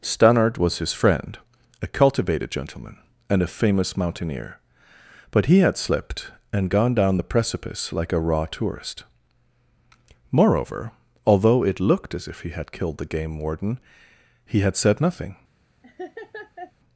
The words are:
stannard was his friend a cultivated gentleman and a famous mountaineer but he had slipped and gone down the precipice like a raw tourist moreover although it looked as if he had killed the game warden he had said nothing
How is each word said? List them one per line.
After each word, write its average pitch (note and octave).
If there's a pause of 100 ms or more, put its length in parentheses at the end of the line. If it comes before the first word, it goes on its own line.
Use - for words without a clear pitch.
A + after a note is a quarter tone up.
stannard A2+
was F2
his E2
friend G2 (440)
a -
cultivated F2
gentleman A#1 (300)
and F#2
a E2
famous G2
mountaineer E2+ (680)
but G#2
he F3
had D#3
slipped - (220)
and F#2+
gone A#2
down F#2+
the F2+
precipice -
like E2+
a E2+
raw D#2+
tourist - (1300)
moreover G#2 (340)
although A2
it F#2+
looked A#2
as E2
if -
he E2+
had D#2+
killed D#2+
the D#2+
game D#2+
warden D#2+ (640)
he G#2+
had G2
said G#2
nothing D3+ (1600)